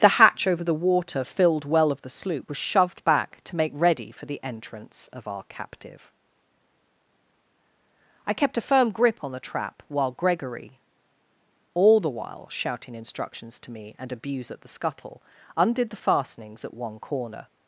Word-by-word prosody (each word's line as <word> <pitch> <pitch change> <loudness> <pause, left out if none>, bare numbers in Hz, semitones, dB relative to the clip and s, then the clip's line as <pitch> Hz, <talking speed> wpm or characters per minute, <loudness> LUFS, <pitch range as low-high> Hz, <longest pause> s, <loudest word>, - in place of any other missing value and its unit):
The - - +9
hatch - - +8
over 175 -2 +2
the 170 -1 +1
water 175 -4 +1
filled 165 +1 +3
well 155 +1 +4
of 140 - -5
the 130 - -12
sloop 155 +1 -2
was 145 - -6
shoved 180 +1 +2
back - - +2
to 175 - -9
make 155 -2 +1
ready 170 +2 +2
for - - -14
the 145 -1 -6
entrance 110 -3 -8
of 125 -4 -13
our 100 -1 -6
captive. - - -13 2.1
I 205 - +1
kept 275 +2 0
a 235 - -2
firm 260 -5 +5
grip 225 -6 +2
on 135 - -6
the 130 - -7
trap - - -6
while 140 -3 0
Gregory, 135 -6 -2 1.0
all 210 +5 +8
the 160 - -1
while 120 - -9
shouting 120 - -5
instructions 115 0 -8
to - - -13
me 110 -2 -12
and 130 0 -7
abuse 125 0 -6
at - - -11
the - - -13
scuttle, - - -4 0.4
undid 240 0 +3
the 210 - -13
fastenings 110 -5 -1
at - - -9
one 115 -2 -8
corner. 120 -2 -7
145 Hz, 170 wpm, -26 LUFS, 125-180 Hz, 2.1 s, The